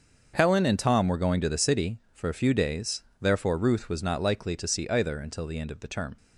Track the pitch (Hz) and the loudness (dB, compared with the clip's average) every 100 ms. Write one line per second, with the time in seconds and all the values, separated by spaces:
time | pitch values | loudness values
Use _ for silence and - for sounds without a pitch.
0 | _ _ _ - 170 190 170 101 127 120 | _ _ _ 2 4 4 4 2 4 4
1 | 92 87 90 90 82 76 - 139 85 113 | 4 2 2 2 0 0 0 0 -2 -6
2 | _ - 87 78 127 120 76 78 113 - | _ -6 -6 0 0 2 0 -2 -6 -8
3 | _ _ 98 101 98 82 123 117 - 85 | _ _ 0 2 0 0 2 0 -2 -4
4 | 87 78 98 104 95 85 - - - 120 | -2 0 0 -2 -4 -6 -4 -4 -2 -2
5 | 82 73 76 - 80 80 78 73 - - | -2 -4 -8 -8 -6 -6 -6 -10 -10 -8
6 | 76 - _ | -8 -10 _